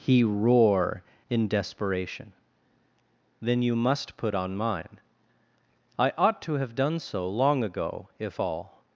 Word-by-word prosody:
he 125 -2 +5
roar 105 -3 +4 0.3
in 115 -3 +2
desperation. 95 -2 -3 1.1
"Then 120 +2 +1
you 120 -1 +2
must 130 +5 0
put 110 -3 -2
on 95 -1 -2
mine." 105 -4 -4 1.0
"I - - +4
ought 220 -1 +3
to 155 - -4
have 135 -5 -2
done 140 +6 +1
so 90 - -5
long 130 +5 +3
ago, 100 -5 -5
if - - -7
all." - - -5
115 Hz, 135 wpm, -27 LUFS, 100-130 Hz, 1.1 s, he